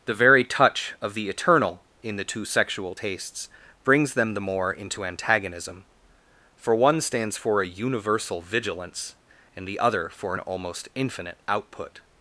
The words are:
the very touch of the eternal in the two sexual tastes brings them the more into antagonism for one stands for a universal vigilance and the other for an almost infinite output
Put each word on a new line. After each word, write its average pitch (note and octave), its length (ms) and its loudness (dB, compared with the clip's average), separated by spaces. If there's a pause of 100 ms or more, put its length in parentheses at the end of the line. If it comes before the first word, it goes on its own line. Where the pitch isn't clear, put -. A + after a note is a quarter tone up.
the A#2 100 -2
very B2+ 280 8
touch - 560 2
of G#2 140 -6
the G#2 160 -4
eternal G2+ 540 2 (180)
in G#2+ 140 -6
the G2+ 80 -6
two G#2+ 200 -6
sexual G2 520 -2
tastes - 560 -10 (340)
brings C#3 300 4
them A2 200 0
the G2+ 60 -4
more F#2+ 320 -2
into G2 320 -8
antagonism F#2 840 -2 (680)
for - 180 2
one C#3 280 6
stands A2+ 340 -2
for G#2 260 2
a F#2 60 0
universal G#2 720 -2
vigilance F2+ 760 -6 (400)
and F#2+ 100 -10
the G2 100 -6
other G#2 300 0
for F#2 280 -6
an F#2 60 -4
almost F#2 560 -8
infinite G#2 540 -6
output - 520 -6 (200)